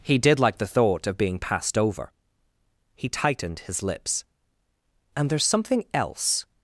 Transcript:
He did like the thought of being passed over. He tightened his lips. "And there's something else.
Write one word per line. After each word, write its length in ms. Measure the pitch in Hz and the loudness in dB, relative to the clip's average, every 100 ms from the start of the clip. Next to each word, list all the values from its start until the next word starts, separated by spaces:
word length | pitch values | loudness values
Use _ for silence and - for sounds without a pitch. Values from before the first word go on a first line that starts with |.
He 160 | - 135 | 2 4
did 220 | 147 143 | 6 6
like 180 | 120 - | 4 2
the 100 | 101 | 0
thought 420 | - 113 87 - | 4 4 2 -2
of 100 | 92 | 0
being 220 | 98 90 | -2 -2
passed 380 | - 95 - 110 | -2 -2 0 0
over. 340 | 107 98 58 _ _ _ _ _ _ _ _ _ | 0 -2 -12 _ _ _ _ _ _ _ _ _
He 140 | 127 | -8
tightened 540 | - 151 135 87 82 | 0 -2 -2 -6 -8
his 220 | - 90 | -8 -6
lips. 420 | 98 - - - - _ _ _ _ _ _ _ _ | -4 -6 -6 -8 -8 _ _ _ _ _ _ _ _
"And 140 | - 147 | -4 -2
there's 160 | 151 | 0
something 400 | - 214 214 247 - | 2 0 0 -2 0
else. 520 | 143 92 - - - - _ | -2 -2 -4 -4 -4 -6 _